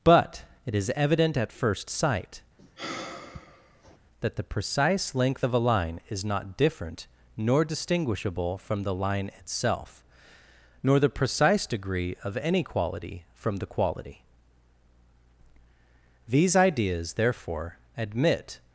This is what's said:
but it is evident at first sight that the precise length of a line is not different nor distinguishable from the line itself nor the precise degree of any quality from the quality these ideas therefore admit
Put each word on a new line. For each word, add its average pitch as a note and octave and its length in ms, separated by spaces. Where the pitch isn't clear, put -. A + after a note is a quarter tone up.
but - 400
it A#2 80
is G#2 220
evident D3+ 420
at A2 140
first - 380
sight - 520
that - 160
the - 80
precise D3 680
length C3 320
of A#2+ 100
a B2 40
line F#2+ 500
is F#2+ 160
not G2+ 320
different F2 520
nor B2 300
distinguishable G#2 920
from G2+ 280
the F#2+ 100
line G2 360
itself - 640
nor C3+ 180
the C#3 100
precise D#3 560
degree F#2 580
of G2+ 140
any E3 240
quality F2+ 640
from G2+ 200
the F#2 100
quality - 560
these E3 260
ideas G#2+ 580
therefore F2 640
admit A2+ 640